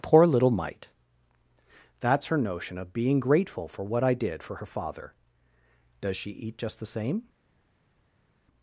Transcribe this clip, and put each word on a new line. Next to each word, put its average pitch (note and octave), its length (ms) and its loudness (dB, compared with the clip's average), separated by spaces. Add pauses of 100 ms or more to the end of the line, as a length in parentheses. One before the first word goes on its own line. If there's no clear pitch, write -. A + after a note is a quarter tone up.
"Poor D#3+ 240 8
little B2+ 260 4
mite. - 380 -4 (1080)
That's B2+ 280 2
her E3 100 0
notion F#2 420 -4
of F2+ 140 -10
being B2+ 260 2
grateful C3 480 2
for - 160 -10
what A#2 200 -2
I C3 120 4
did G2+ 260 -4
for - 140 -10
her G#2 100 -10
father. D#2 480 -8 (880)
Does G2 160 -2
she - 140 -10
eat - 260 -10
just - 220 -6
the G#2+ 80 -8
same?" C3+ 360 -4 (1400)